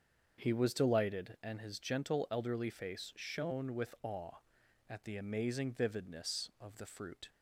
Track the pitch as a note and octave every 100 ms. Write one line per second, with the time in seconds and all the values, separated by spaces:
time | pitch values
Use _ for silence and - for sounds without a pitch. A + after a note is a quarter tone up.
0 | _ _ _ - B2 A#2 B2 - C3+ A2+
1 | G#2 G2 F2+ - A2 A2 A2 G#2 - C3
2 | C#3 D3+ - A#2+ A#2+ A#2 A#2 - F#2+ F#2
3 | - - - - D#3+ C3 C3+ A#2+ A#2 -
4 | A2+ G2 E2+ - _ _ _ _ _ A2
5 | - G2+ G2+ G#2+ A#2+ B2+ C3+ A#2+ A#2 G#2+
6 | F2+ E2 - - - _ G#2+ G#2 G2+ -
7 | G2 - - _